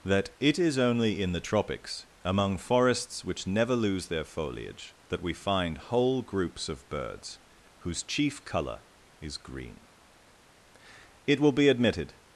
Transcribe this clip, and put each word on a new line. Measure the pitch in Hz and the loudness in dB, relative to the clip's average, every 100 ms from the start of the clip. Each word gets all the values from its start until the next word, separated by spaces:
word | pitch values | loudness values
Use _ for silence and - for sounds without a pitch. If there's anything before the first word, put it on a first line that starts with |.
that | 95 98 - - | 2 2 2 0
"it | 143 151 | 0 4
is | 170 131 | 2 4
only | 123 117 113 95 | 2 4 2 2
in | 92 | -2
the | 87 | -2
tropics, | - 107 95 65 - - - - | 0 0 0 -6 -8 -12 -14 -8
among | 90 98 98 92 | 0 2 2 -2
forests | - 123 123 120 - - | 2 4 4 2 -4 -10
which | 92 87 | -6 -6
never | 95 101 117 | -2 0 2
lose | 123 107 95 85 | 2 2 0 -2
their | 80 | -4
foliage, | 73 - 76 58 50 52 - - - | -4 -6 -6 -6 -12 -14 -18 -20 -8
that | 87 | -4
we | 87 | -4
find | 80 - 98 87 76 | -4 -2 0 0 -6
whole | - 120 127 131 | -2 0 2 0
groups | 113 98 85 - - | -2 -2 -2 -4 -8
of | 71 - | -8 -8
birds, | 73 58 50 - - - - - - | -8 -8 -10 -14 -18 -20 -20 -20 -10
whose | 90 82 | -6 -6
chief | - - 147 - | -4 -2 -2 -2
colour | - 87 69 55 - - - - | -4 -4 -4 -8 -14 -20 -20 -14
is | 78 69 | -12 -12
green." | - 65 60 50 - - - - - - - - - - - - - - - | -12 -12 -12 -16 -20 -20 -20 -20 -20 -20 -20 -20 -20 -20 -20 -20 -20 -8 0
It | 139 | 4
will | 147 | 4
be | 135 143 | 6 6
admitted | 123 117 90 71 - - | 6 4 2 -8 -12 -20